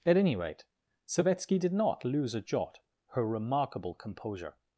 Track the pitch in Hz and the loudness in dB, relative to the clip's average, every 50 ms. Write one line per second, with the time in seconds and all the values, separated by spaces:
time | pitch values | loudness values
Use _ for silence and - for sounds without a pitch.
0 | _ 170 175 190 202 175 123 90 85 80 76 - - _ _ _ _ _ _ _ | _ 6 6 6 6 4 2 0 -2 -4 -6 -10 -18 _ _ _ _ _ _ _
1 | _ - - - 180 190 180 185 - - 190 185 185 175 180 202 220 - - - | _ -2 0 2 2 2 2 0 0 0 0 2 2 0 0 2 0 0 0 -2
2 | - 123 139 147 139 117 107 110 98 - - 120 87 - - - _ _ _ _ | -2 -2 0 0 -2 -2 -4 -6 -4 -2 -2 -2 -2 -4 -8 -20 _ _ _ _
3 | _ _ - 127 117 110 113 110 110 117 135 143 139 - - 101 90 90 85 - | _ _ -4 -2 -2 -2 -2 -4 -2 -2 -2 -2 -2 -2 -6 -8 -8 -8 -10 -8
4 | - 110 92 - - 110 104 92 85 76 - _ _ _ _ | -12 -12 -12 -8 -8 -8 -8 -6 -10 -12 -12 _ _ _ _